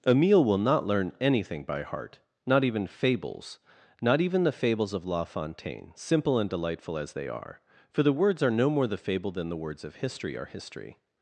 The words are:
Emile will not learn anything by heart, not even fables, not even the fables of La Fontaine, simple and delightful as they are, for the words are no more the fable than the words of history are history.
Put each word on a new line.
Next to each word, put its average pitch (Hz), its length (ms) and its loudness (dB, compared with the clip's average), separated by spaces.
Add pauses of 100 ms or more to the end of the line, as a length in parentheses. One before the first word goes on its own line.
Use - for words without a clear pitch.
Emile 160 380 6
will 104 140 6
not 123 280 2
learn 98 260 0 (100)
anything 107 420 0
by 73 200 -6
heart, - 360 -10 (260)
not 135 180 4
even 110 240 0
fables, 80 720 -4 (420)
not 123 180 2
even 180 240 2
the 160 80 4
fables 110 420 0
of 90 120 -6
La 85 200 -2
Fontaine, 78 680 -10
simple 151 440 0
and 104 120 0
delightful 85 480 -4
as 73 160 -8
they 69 160 -8
are, 58 320 -12 (300)
for 147 140 0
the 143 80 6
words 175 280 0
are 135 100 2
no 117 200 2
more 143 160 0
the 101 100 -4
fable 95 360 -4
than 87 160 -6
the 85 80 -4
words 78 260 -8
of 76 140 -12
history 87 400 -8
are 62 80 -8
history. - 540 -14 (240)